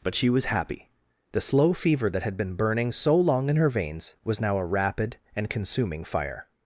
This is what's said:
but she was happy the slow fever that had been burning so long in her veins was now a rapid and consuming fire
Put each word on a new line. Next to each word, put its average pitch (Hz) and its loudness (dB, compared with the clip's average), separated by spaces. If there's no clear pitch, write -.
but 92 -4
she 123 2
was 123 2
happy - -4
the - 0
slow 147 4
fever 143 2
that 90 -2
had 101 -4
been 95 -4
burning 110 0
so 151 2
long 143 2
in 147 2
her 156 4
veins 80 -4
was 107 -2
now 101 0
a 95 -2
rapid 98 -2
and 107 -4
consuming 98 -2
fire 71 -6